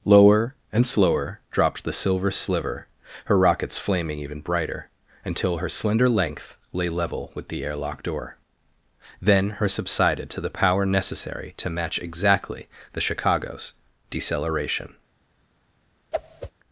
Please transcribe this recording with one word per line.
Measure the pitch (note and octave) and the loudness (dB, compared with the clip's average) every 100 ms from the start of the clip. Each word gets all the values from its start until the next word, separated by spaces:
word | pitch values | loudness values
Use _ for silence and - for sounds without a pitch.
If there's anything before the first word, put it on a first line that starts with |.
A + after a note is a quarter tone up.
Lower | G2 G2+ G2+ G#2+ A#2+ - _ | 8 8 8 6 0 -8 _
and | A2 B2 | 0 2
slower | - F#2 D#2 C#2+ G2 _ | 4 4 2 -4 -10 _
dropped | - D#2+ - | 0 0 0
the | - | -2
Silver | - G2 F#2 G2 | 0 0 0 0
Sliver, | - - F2 C#2 B1+ - _ - - | 0 0 -2 -2 -8 -12 _ -20 -18
her | - G2+ | 2 4
rockets | F#2 E2+ D#2 - | 6 4 -2 -2
flaming | - F#2 D#2+ D2 | 0 -2 -2 -6
even | D2 D2+ | -6 -8
brighter, | D2+ E2+ D#2+ - - _ _ _ | -2 -2 -2 -6 -12 _ _ _
until | G2 F2 F#2+ E2+ | -6 -2 -2 -2
her | F2+ | -2
slender | - G#2+ A2 B2+ | 0 0 2 2
length | A2 D#2+ - - - _ | 2 0 -4 -16 -20 _
lay | F2+ F2 | -4 -2
level | E2+ E2+ C2 - | -2 -2 -4 -6
with | - - | -10 -8
the | D#2+ | -6
airlock | C#2 D2 D2 D2 | -4 -4 -6 -6
door. | - D2+ A#1+ - _ _ _ _ _ _ - - | -6 -6 -8 -16 _ _ _ _ _ _ -20 -2
Then | F#2 G2 G2+ G#2+ | 2 4 2 0
her | G2+ | 0
subsided | - F#2+ - F2+ D#2+ C#2 | 0 -2 2 2 2 -6
to | - | -6
the | E2+ | -6
power | - F#2 F#2+ G2 | 0 2 2 2
necessary | F#2+ - - - - - - | 2 0 -2 -6 -8 -10 -8
to | - | -6
match | E2+ E2 - | -4 -4 -6
exactly | E2+ D#2+ G2+ G2 - C#2 - - - | -8 -2 2 2 0 -12 -12 -20 -12
the | - | -6
Chicago's | - - G2 E2+ - - - _ _ _ _ | -4 0 0 0 -2 -10 -14 _ _ _ _
deceleration. | - - D2+ D#2+ D#2 D2 - - - _ _ _ _ _ _ _ _ _ _ _ - - - - _ _ | -6 -2 -2 -2 -4 -4 -6 -8 -18 _ _ _ _ _ _ _ _ _ _ _ -10 -10 -20 -20 _ _